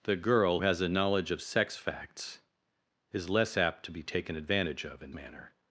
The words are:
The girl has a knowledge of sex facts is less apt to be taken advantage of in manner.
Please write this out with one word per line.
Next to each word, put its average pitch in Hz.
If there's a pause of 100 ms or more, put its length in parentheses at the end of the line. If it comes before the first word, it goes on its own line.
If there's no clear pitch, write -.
The 104
girl 92
has 90
a 90
knowledge 95
of 82
sex -
facts - (720)
is 90
less 107
apt 85
to 90
be 78
taken 87
advantage 80
of -
in 69
manner. - (200)